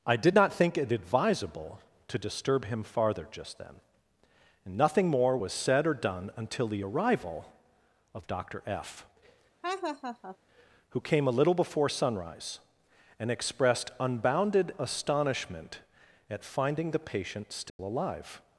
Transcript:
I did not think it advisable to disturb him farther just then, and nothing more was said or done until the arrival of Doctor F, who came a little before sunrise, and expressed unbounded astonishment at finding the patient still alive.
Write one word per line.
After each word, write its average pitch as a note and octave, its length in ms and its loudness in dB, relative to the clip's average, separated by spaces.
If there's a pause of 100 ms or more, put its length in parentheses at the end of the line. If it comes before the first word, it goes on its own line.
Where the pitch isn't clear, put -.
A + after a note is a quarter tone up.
I A#2+ 100 6
did D#3 200 4
not G3+ 200 8
think F3 240 4
it B2+ 140 0
advisable G#2+ 880 0 (280)
to G2 100 -6
disturb A2+ 480 0
him A2 180 -4
farther G#2 460 0
just - 280 -14
then, - 240 -16 (840)
and F#2+ 140 -8
nothing E3 320 4
more C3 280 4
was G2 180 -2
said C#3 340 2
or D#3 80 0
done F#2+ 420 -2
until A2+ 300 -4
the G#2 160 -2
arrival G2+ 680 -2 (640)
of - 140 -12
Doctor F#2 400 -6
F, - 400 -8 (1800)
who B2 100 -2
came D3 260 2
a B2 80 2
little D3+ 200 6
before D3+ 340 2
sunrise, F#2+ 720 -4 (580)
and A2+ 120 -2
expressed - 680 0
unbounded D3+ 800 2
astonishment C3+ 1000 -2 (500)
at G#2 140 -8
finding D3+ 480 -2
the D#3 80 -2
patient - 540 -6
still - 320 -12
alive. G#2 560 -6 (180)